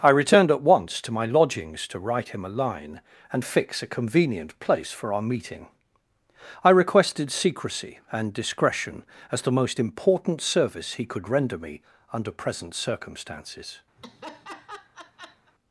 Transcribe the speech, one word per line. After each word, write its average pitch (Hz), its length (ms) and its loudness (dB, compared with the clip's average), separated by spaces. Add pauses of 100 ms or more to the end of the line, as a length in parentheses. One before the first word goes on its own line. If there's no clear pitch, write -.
I 147 60 8
returned 147 400 6
at 143 140 2
once 143 380 4
to - 100 -8
my 113 160 -2
lodgings 113 600 2
to 98 100 -10
write 113 300 -4
him 98 140 -10
a 92 60 -8
line, 95 520 -6 (300)
and 131 140 -2
fix - 380 -2
a 113 100 -12
convenient 113 640 0
place - 320 0
for 107 220 -4
our 104 80 0
meeting. - 460 -6 (960)
I 185 80 10
requested 180 580 6
secrecy - 720 -4 (120)
and 110 220 -4
discretion, - 720 -2 (260)
as 123 120 -4
the 135 80 0
most 127 280 0
important 165 640 0
service 110 520 -2
he 120 120 -6
could 90 220 -8
render 120 300 0
me 78 240 -14 (320)
under 107 180 -6
present - 440 -8
circumstances. - 1040 -10 (1900)